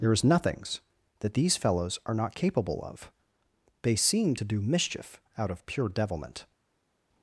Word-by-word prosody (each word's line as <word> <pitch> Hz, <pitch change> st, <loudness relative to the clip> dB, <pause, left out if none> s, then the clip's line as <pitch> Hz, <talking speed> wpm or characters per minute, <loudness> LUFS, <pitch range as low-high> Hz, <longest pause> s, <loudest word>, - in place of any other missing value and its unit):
There 110 Hz, 0 st, +4 dB
is 110 Hz, 0 st, +4 dB
nothings 170 Hz, +7 st, +2 dB, 0.4 s
that 105 Hz, -1 st, -3 dB
these 175 Hz, +8 st, +4 dB
fellows 90 Hz, +2 st, 0 dB
are 115 Hz, -, -2 dB
not 110 Hz, +1 st, -2 dB
capable 125 Hz, -, -1 dB
of; -, -, -14 dB, 0.7 s
they 115 Hz, -2 st, +2 dB
seem 195 Hz, -, +5 dB
to 110 Hz, -, -5 dB
do 105 Hz, -1 st, -2 dB
mischief 170 Hz, +11 st, -1 dB, 0.2 s
out 110 Hz, -3 st, -3 dB
of 90 Hz, -1 st, -9 dB
pure 135 Hz, -5 st, -2 dB
devilment." 90 Hz, -6 st, -5 dB
110 Hz, 160 wpm, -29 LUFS, 100-140 Hz, 0.7 s, seem